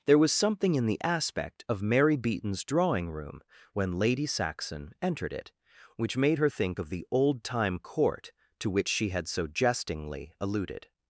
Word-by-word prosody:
There 145 - +9
was 155 -1 +6
something 205 -5 +3
in 125 -4 +1
the 105 - 0
aspect 170 -2 -1
of 110 -5 -1
Mary 135 +8 +5
Beaton's 110 -5 -3
drawing 150 - +1
room 75 -2 -10 0.3
when 95 -3 -2
Lady 125 +8 +2
Saxon 80 - -4
entered 180 -4 -2
it, - - -9 0.4
which 115 +2 -3
made 145 +4 +4
her 150 0 +4
think 90 -10 -3
of 85 -5 -6
the 90 -3 -7
old 135 -1 +3
time 110 -8 -1
Court - - -1 0.3
to - - -1
which - - +1
she 110 -2 +1
had 90 -3 -3
so 90 -2 -2
jestingly 80 - -2
alluded. 100 -1 -4
110 Hz, 175 wpm, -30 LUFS, 90-145 Hz, 0.4 s, There